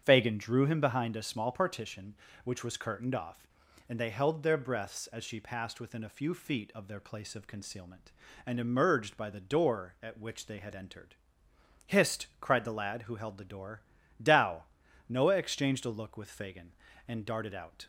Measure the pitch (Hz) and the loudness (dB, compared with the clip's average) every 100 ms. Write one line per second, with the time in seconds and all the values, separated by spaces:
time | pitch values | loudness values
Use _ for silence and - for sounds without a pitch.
0 | - 131 117 107 107 123 139 160 139 123 | 10 8 8 -2 2 4 4 4 2 2
1 | 117 110 - 123 117 - 185 - 107 - | -2 -4 -6 -2 -2 0 -2 -2 -10 -10
2 | 98 104 - - 123 123 120 - - 98 | -14 -16 -20 -10 -6 -4 -4 -6 -6 -4
3 | 123 127 82 - - _ _ - - 117 | -2 -4 -6 -14 -20 _ _ -20 -10 -4
4 | 117 104 143 160 156 156 127 117 98 - | -4 2 2 2 0 0 0 -2 -2 -8
5 | - 113 - 110 - 120 113 - 117 117 | -10 -10 -8 -10 -6 -6 -6 -8 -10 -10
6 | 107 - 147 180 - 131 104 113 98 101 | -10 -6 -4 -4 -4 -4 -4 -12 -12 -12
7 | - 107 104 107 - 104 95 101 90 92 | -10 -12 -10 -14 -12 -12 -12 -14 -14 -18
8 | - _ - - - 120 117 123 175 139 | -20 _ -20 -14 -6 -4 0 4 6 4
9 | 104 - 107 101 95 147 160 110 90 - | 0 -8 -8 -10 0 4 4 2 -6 -12
10 | 113 113 110 - - 104 104 95 92 92 | -14 -10 -10 -10 -10 -10 -10 -12 -14 -16
11 | - _ _ _ _ _ _ _ - 196 | -20 _ _ _ _ _ _ _ 2 4
12 | 170 - - _ - 123 110 110 101 117 | 4 0 -10 _ 2 2 4 -4 -4 -6
13 | 107 110 110 98 95 98 95 110 _ _ | -8 -8 -8 -10 -14 -12 -12 -14 _ _
14 | _ - 113 151 104 82 - _ _ - | _ 0 8 8 8 -2 -14 _ _ -20
15 | - 123 151 196 - - 139 131 123 107 | -4 2 4 4 0 0 0 2 -2 -6
16 | 110 - 104 - 98 92 87 _ - - | -10 -12 -14 -10 -10 -10 -18 _ -20 -20
17 | - 117 104 113 110 95 82 - | -8 -8 -4 -4 -4 -8 -12 -14